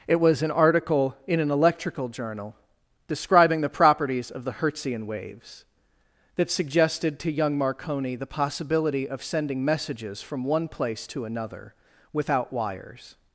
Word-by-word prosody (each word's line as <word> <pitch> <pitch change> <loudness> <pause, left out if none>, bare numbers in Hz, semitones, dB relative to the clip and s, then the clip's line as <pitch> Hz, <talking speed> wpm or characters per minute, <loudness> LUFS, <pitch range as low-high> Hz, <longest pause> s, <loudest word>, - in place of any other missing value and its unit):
It - - +5
was 160 -3 +5
an 155 -1 0
article 155 -4 +4
in 170 -2 +1
an 150 -2 +1
electrical 155 -3 +2
journal 110 -3 -9 0.5
describing 165 +1 +5
the 145 - 0
properties 140 -6 +4
of 130 - -11
the 130 - -4
"Hertzian 140 -4 -3
waves" 105 0 -11 0.7
that 175 - +1
suggested 160 -2 +1
to 160 +2 -2
young 150 -1 0
Marconi 135 -1 -2
the 135 - -7
possibility 145 0 -1
of 135 - -8
sending 140 -5 -3
messages 115 -9 -3
from 135 -4 -7
one 160 +3 0
place 115 -7 -5
to 130 -5 -7
another 110 -1 -9 0.4
without - - -1
wires. - - -7
145 Hz, 145 wpm, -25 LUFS, 130-160 Hz, 0.7 s, It